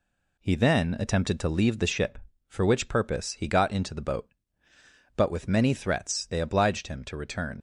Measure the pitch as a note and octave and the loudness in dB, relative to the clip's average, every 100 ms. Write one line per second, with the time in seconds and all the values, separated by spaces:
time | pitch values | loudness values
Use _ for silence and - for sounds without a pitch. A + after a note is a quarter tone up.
0 | _ _ _ _ - E2 B2+ D3 E2 - | _ _ _ _ -2 2 4 4 2 -2
1 | G#2 G2 - E2+ E2 D#2+ A2+ A2+ F2 - | 0 2 2 0 0 2 2 2 -2 0
2 | - - - _ _ - F#2+ C3 - A#2 | -2 -4 -18 _ _ 0 2 2 0 -2
3 | - D#2+ - - D2+ F#2 G2 G2 F#2 D2+ | 0 -4 -6 -8 0 2 2 0 -4 -4
4 | C#2+ C2+ - _ _ _ _ _ - _ | -4 -6 -8 _ _ _ _ _ -20 _
5 | _ - G2+ E2+ - G#2 B2+ C3+ F#2+ D#2+ | _ 0 0 0 0 4 4 0 -2 -2
6 | - - - E2+ D#2+ F#2+ G#2 F#2 - C#2 | -2 -8 -4 -2 0 2 2 0 -8 -10
7 | B1+ D2 D2 - D#2+ G#1+ | -10 -10 -8 -6 -6 -6